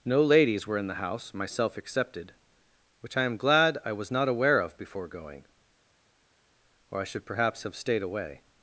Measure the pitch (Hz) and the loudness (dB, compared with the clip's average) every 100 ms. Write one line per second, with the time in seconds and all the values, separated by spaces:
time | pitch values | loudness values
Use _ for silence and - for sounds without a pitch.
0 | 123 131 151 151 139 104 - 104 98 90 | 2 2 6 6 6 2 -2 -4 -4 -6
1 | 92 113 - 98 98 - 113 - - 135 | -6 -6 -8 -8 -6 -2 -2 -4 -6 -4
2 | 123 87 85 _ _ _ _ _ _ _ | -4 -8 -14 _ _ _ _ _ _ _
3 | 117 131 127 110 135 156 160 147 113 104 | -6 -2 -2 0 4 6 4 2 -6 -6
4 | 104 127 135 120 135 139 85 - 95 98 | -2 0 0 2 4 4 2 -8 -10 -10
5 | 85 87 78 69 _ _ _ _ _ _ | -10 -12 -12 -16 _ _ _ _ _ _
6 | _ _ _ _ _ _ _ _ _ 98 | _ _ _ _ _ _ _ _ _ -8
7 | 95 107 - 104 117 - 104 - - 113 | -6 -8 -6 -2 -2 -2 -12 -8 -2 -2
8 | 95 104 82 69 _ _ | -2 -6 -8 -12 _ _